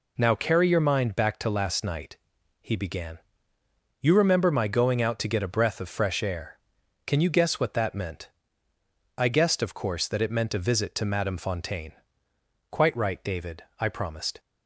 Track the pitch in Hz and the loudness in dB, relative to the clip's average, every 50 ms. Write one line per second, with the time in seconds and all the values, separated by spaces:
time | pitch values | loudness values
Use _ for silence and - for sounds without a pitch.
0 | _ _ _ - 120 117 113 - - - 165 170 180 180 170 170 156 147 143 135 | _ _ _ 2 4 4 4 2 2 2 4 4 4 4 4 4 4 2 2 2
1 | 127 117 98 - 110 107 - _ - 113 104 104 98 92 - - - 98 85 78 | 0 0 0 0 0 0 -2 _ -4 -2 0 0 -2 -2 -2 -4 -4 -4 -6 -6
2 | - - - _ _ _ _ _ _ _ _ _ _ - 113 95 101 90 - 90 | -8 -12 -18 _ _ _ _ _ _ _ _ _ _ -6 -4 -4 -4 -4 -4 -6
3 | 85 80 82 - _ _ _ _ _ _ _ _ _ _ _ _ _ _ _ _ | -8 -8 -12 -16 _ _ _ _ _ _ _ _ _ _ _ _ _ _ _ _
4 | - 143 180 214 202 190 185 180 175 180 151 127 110 104 98 120 120 127 127 120 | 2 4 6 6 6 6 4 4 4 2 2 2 0 2 2 2 4 4 4 2
5 | 117 113 117 - - 107 110 104 101 90 - 110 117 110 - - 92 - - - | 2 0 0 -2 -4 -2 0 0 0 0 2 2 2 2 0 -4 -12 -10 -2 0
6 | 107 95 - - 113 101 90 82 73 - - _ _ _ _ _ _ _ _ _ | 0 0 0 -2 -2 -2 -4 -4 -8 -14 -18 _ _ _ _ _ _ _ _ _
7 | _ - 147 143 165 180 151 175 170 165 - - 131 107 - 117 113 104 - 101 | _ -2 0 2 2 2 4 2 2 2 0 -2 -4 -2 0 -2 -2 -2 -2 -6
8 | 92 82 78 _ - - _ _ _ _ _ _ _ _ _ _ _ _ _ _ | -6 -6 -8 _ -18 -20 _ _ _ _ _ _ _ _ _ _ _ _ _ _
9 | _ _ _ - 123 127 120 147 165 160 - - 117 98 - - - 98 90 82 | _ _ _ -2 -2 2 2 2 2 2 0 -2 -4 -6 -4 -4 -4 -4 -2 -4
10 | - - - 101 110 104 113 117 117 104 - 98 90 117 123 104 107 - _ - | -4 -4 -2 -2 -2 0 0 -2 -2 -2 -2 -2 0 0 0 0 -2 -4 _ -4
11 | 107 101 101 101 98 98 95 90 - 98 90 87 - - 101 85 80 78 - _ | -2 -2 0 -2 -2 -2 -4 -4 -4 -4 -4 -4 -6 -6 -8 -8 -8 -12 -16 _
12 | _ _ _ _ _ _ _ _ _ _ _ _ _ _ - - 151 165 - 120 | _ _ _ _ _ _ _ _ _ _ _ _ _ _ -2 0 0 0 2 0
13 | 110 98 92 - _ 104 95 90 82 87 82 - - _ _ _ 113 110 - - | -2 -2 -2 -4 _ -6 -4 -4 -6 -8 -12 -12 -18 _ _ _ -4 -4 -4 -4
14 | 104 85 78 80 - - - - _ _ _ _ _ | -8 -8 -6 -8 -8 -10 -10 -10 _ _ _ _ _